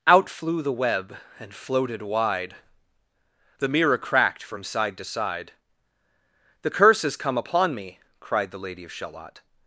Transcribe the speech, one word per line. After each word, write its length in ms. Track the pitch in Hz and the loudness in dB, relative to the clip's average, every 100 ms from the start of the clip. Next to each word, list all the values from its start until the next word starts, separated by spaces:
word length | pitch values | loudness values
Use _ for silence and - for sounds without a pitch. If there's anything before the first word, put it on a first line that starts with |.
| - | 8
"Out 220 | 180 190 | 6 6
flew 340 | - 160 170 | -8 -4 -2
the 100 | 139 | -2
web, 460 | 120 123 101 95 98 - - | 0 0 0 -4 -16 -20 -18
and 160 | 104 | -16
floated 480 | - - 131 127 110 | -14 -2 0 0 -4
wide, 540 | 101 110 110 95 90 - _ _ _ _ _ _ _ _ _ _ | -2 0 0 -2 -6 -14 _ _ _ _ _ _ _ _ _ _
The 100 | 135 | 0
mirror 300 | 147 160 123 | 2 2 2
cracked 460 | - 135 110 - | 2 4 4 0
from 200 | - 104 | -12 -10
side 320 | 95 113 107 95 | -6 -4 -4 -4
to 60 | |
side; 500 | 95 120 104 87 87 _ _ _ _ _ _ _ _ _ _ _ | -8 -4 -4 -6 -10 _ _ _ _ _ _ _ _ _ _ _
'The 80 | 156 | -6
curse 320 | - 208 214 | 4 6 6
has 140 | 147 - | -2 -2
come 220 | 143 123 | -2 -2
upon 360 | - 170 180 | 0 0 0
me!' 260 | 120 95 - _ _ | -2 -10 -18 _ _
cried 320 | - 110 101 | -2 -2 -2
The 80 | 95 | -8
Lady 240 | 95 87 | -10 -10
of 80 | 85 | -12
Shalott." 500 | - 87 78 80 - _ _ | -10 -10 -12 -16 -20 _ _